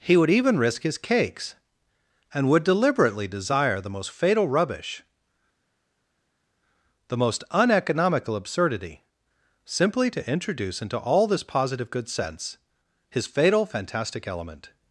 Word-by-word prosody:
He 180 0 +6
would 165 -1 +5
even 250 +2 +4
risk 115 -2 +1
his 160 -2 -2
cakes 240 +1 -1 0.8
and 140 -2 0
would 160 +3 +5
deliberately 185 - +3
desire 100 +4 0
the 100 - -10
most 100 0 -8
fatal 200 +2 +2
rubbish, 170 +2 -2 2.1
the 125 - -4
most 120 -3 0
uneconomical 175 - +2
absurdity, 105 - -3 0.6
simply 230 +8 +1
to - - -6
introduce 145 - -4
into 105 - -5
all 185 - +3
this 195 -6 0
positive 130 -3 -3
good 125 -2 -6
sense 80 -9 -6 0.5
his - - -3
fatal 200 +9 +3
fantastic 115 - -6
element. 85 -6 -10
140 Hz, 125 wpm, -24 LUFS, -, 2.1 s, He